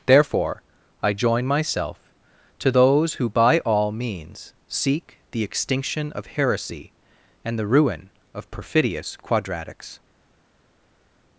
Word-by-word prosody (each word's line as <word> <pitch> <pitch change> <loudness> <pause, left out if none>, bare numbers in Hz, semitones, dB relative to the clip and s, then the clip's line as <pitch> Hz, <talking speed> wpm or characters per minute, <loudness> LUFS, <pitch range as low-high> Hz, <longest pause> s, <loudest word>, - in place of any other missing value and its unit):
Therefore 140 +3 +5 0.4
I 105 - +3
join 115 +4 +1
myself 145 +3 -2 0.5
to 135 - +2
those 135 +5 +5
who 125 - -1
by 115 +9 +5
all 105 -4 +1
means 110 -8 -8
seek 145 +5 -2
the 115 -4 -2
extinction 135 +7 -2
of - - -10
heresy - - -2 0.5
and 115 0 -4
the 105 -2 -2
ruin 110 - +2 0.2
of - - -11
perfidious - - -1
quadratics." - - -5
125 Hz, 110 wpm, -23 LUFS, 110-140 Hz, 0.5 s, Therefore